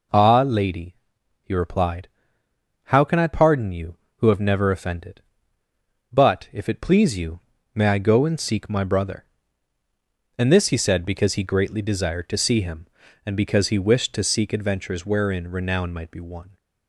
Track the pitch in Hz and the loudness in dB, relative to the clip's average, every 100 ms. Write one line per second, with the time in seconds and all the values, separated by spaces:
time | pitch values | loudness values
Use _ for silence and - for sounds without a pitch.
0 | _ 104 104 120 139 107 98 85 87 _ | _ 4 6 6 4 0 -2 -4 -12 _
1 | _ _ _ _ _ 92 87 98 87 85 | _ _ _ _ _ -4 -4 -2 -2 -4
2 | - _ _ _ _ _ _ _ - 135 | -14 _ _ _ _ _ _ _ 0 2
3 | 147 170 165 - 156 147 104 85 82 - | 2 0 -2 2 2 2 -2 -6 -10 -14
4 | _ _ 113 101 101 98 98 95 90 85 | _ _ 2 2 0 2 0 0 -6 -8
5 | 92 - _ _ _ _ _ _ _ _ | -12 -20 _ _ _ _ _ _ _ _
6 | _ 123 131 92 - - 107 - - 190 | _ 4 4 2 -8 -8 -6 -6 2 2
7 | 208 98 82 82 _ _ _ 104 104 101 | 2 0 -8 -10 _ _ _ 0 2 2
8 | 98 113 156 160 - 107 - 104 95 135 | 4 4 2 -2 -4 -4 -2 -4 0 -2
9 | 98 - _ _ _ _ _ _ _ _ | -2 -10 _ _ _ _ _ _ _ _
10 | _ _ _ - 123 190 - 120 - 90 | _ _ _ -2 4 4 4 0 2 0
11 | 87 98 101 - 95 98 98 107 107 98 | 0 0 0 0 -2 0 0 -2 -4 -2
12 | 87 87 - 98 - 117 87 78 - _ | -2 -4 -6 -4 0 0 -2 -8 -14 _
13 | _ _ - 101 101 104 92 104 95 127 | _ _ -6 -4 0 0 2 0 2 0
14 | - - 98 - 107 107 101 95 - 90 | 0 -4 -2 -2 -2 -4 -4 -4 -6 -8
15 | 95 104 101 95 87 92 92 92 87 85 | -2 -2 0 -4 -6 -6 -2 -2 -4 -8
16 | 82 87 85 87 95 98 _ _ | -10 -14 -14 -14 -16 _ _ _